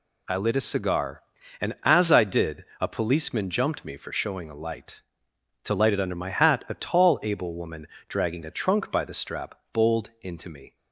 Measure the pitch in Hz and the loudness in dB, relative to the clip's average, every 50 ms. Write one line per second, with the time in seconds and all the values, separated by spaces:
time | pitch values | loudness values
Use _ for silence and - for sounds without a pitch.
0 | _ _ _ _ _ - 92 95 104 113 113 131 - - - 127 98 101 87 78 | _ _ _ _ _ -4 -4 0 0 0 0 0 0 0 -2 0 0 2 0 0
1 | 71 67 71 - _ _ _ _ - - - - - 101 - _ - 127 151 170 | 0 -4 -8 -14 _ _ _ _ -20 -20 -8 -6 -4 -4 -4 _ 4 6 6 6
2 | 180 165 160 123 110 98 92 123 95 78 76 - - _ - _ 92 - - - | 6 6 6 6 6 4 2 2 2 2 -2 -8 -16 _ -4 _ -4 -2 -2 -2
3 | 113 110 131 160 156 - - 110 98 92 - - 127 151 151 - - 76 69 71 | 0 2 2 0 0 -2 -2 -2 -2 -2 0 0 0 0 -2 -4 -8 -12 -12 -10
4 | - - - - - 107 95 92 85 78 73 73 80 82 80 - - - - - | -12 -8 -8 -4 -4 -4 -4 -6 -8 -10 -10 -8 -8 -8 -8 -8 -12 -20 -20 -20
5 | _ _ _ _ _ _ _ _ _ _ _ _ _ - 107 95 107 110 104 98 | _ _ _ _ _ _ _ _ _ _ _ _ _ -2 2 4 4 4 4 2
6 | 95 92 90 87 90 95 95 - 156 160 139 - - - 107 _ - - - 180 | 0 -2 -4 -6 -6 -6 0 2 2 2 2 0 -4 -10 -8 _ -6 0 2 4
7 | 185 180 147 - - 110 104 92 92 87 85 85 85 82 82 78 78 - - - | 6 4 4 2 0 -2 -2 -2 -4 -6 -6 -6 -8 -8 -8 -10 -12 -14 -18 -20
8 | _ _ - 101 92 87 82 85 80 80 - - - - 202 214 - - - 87 | _ _ -2 -2 0 0 -2 -6 -10 -10 -8 -2 0 2 0 0 -2 0 -2 -2
9 | 76 - - - - - 87 76 69 - - _ _ _ _ 113 110 113 113 113 | -2 -2 -6 -8 -6 -6 -6 -8 -8 -10 -14 _ _ _ _ 2 2 4 2 0
10 | - - _ _ - 92 87 82 - 87 78 69 67 - _ _ _ _ | -2 -8 _ _ -10 -10 -10 -8 -10 -12 -12 -14 -18 -20 _ _ _ _